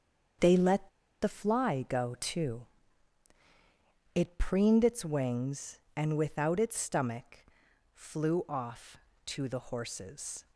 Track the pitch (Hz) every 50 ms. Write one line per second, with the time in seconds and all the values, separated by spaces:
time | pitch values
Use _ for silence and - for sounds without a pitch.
0 | _ _ _ _ _ _ _ _ - 175 180 180 180 185 190 202 - - _ _
1 | _ _ _ _ - 202 - - - 208 220 247 262 226 147 131 123 - 135 123
2 | 123 120 123 - - - - 170 160 131 113 120 120 _ _ _ _ _ _ _
3 | _ _ _ _ _ _ _ _ _ _ _ _ _ _ _ _ _ _ _ _
4 | _ _ _ 175 170 - - - - - 190 190 202 214 220 226 226 233 233 -
5 | - 160 147 143 131 127 120 120 127 135 143 - - - - _ _ _ _ 147
6 | 151 156 156 151 156 143 - - 147 156 175 190 226 226 - - - - - 156
7 | 131 120 113 120 - _ - - _ - _ _ _ _ _ _ _ _ _ -
8 | - - - 156 151 156 165 180 - - 147 135 120 117 117 - - - - -
9 | _ _ _ _ _ - - - 139 127 131 123 - - 127 120 117 - - -
10 | 95 92 - - - - - - _ _ _